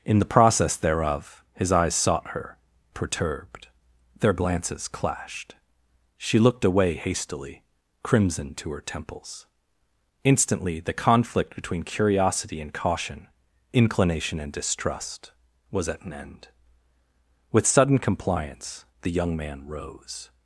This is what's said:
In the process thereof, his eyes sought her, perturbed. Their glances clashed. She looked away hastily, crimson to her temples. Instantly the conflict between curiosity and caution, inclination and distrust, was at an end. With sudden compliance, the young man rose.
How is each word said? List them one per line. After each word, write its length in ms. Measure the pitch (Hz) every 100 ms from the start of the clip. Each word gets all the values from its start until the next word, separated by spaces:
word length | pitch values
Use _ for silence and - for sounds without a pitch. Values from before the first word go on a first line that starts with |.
In 140 | - 104
the 80 |
process 500 | 98 - 113 - 80
thereof, 680 | - 82 80 76 73 - - _
his 180 | - 90
eyes 220 | 90 82
sought 360 | - - 82 -
her, 280 | - - - _ _ _
perturbed. 720 | - 85 - 85 71 - - - _ _ _ _ _
Their 140 | 110
glances 540 | 90 90 87 - - -
clashed. 680 | - 80 - - - - - _ _ _ _ _ _
She 220 | - 113
looked 260 | 120 120
away 300 | 98 95 90
hastily, 680 | 78 92 85 - 69 69 - _ _ _ _
crimson 520 | - 117 95 - 69
to 160 | 71 82
her 100 | 73
temples. 640 | - 73 - - - - - _ _ _ _ _ _ _
Instantly 560 | 135 135 - 104 90 80
the 140 | -
conflict 640 | - - 117 117 98 82
between 280 | - - 87
curiosity 760 | 82 - 107 98 92 - - 78
and 120 | 73
caution, 540 | - 90 82 - - - _ _ _ _
inclination 680 | 131 113 - 90 80 - 82
and 120 | 73
distrust, 800 | 73 - - - - - - - _ _ _ _
was 160 | 98 82
at 140 | 76
an 120 | 92
end. 340 | 71 69 - - _ _ _ _ _ _ _ _ _ _
With 160 | 113 -
sudden 300 | - 135 135
compliance, 880 | - 92 - 87 73 - - - _ _
the 80 | 92
young 240 | 85 85
man 320 | 80 76 69 71
rose. 640 | 76 - - - - - _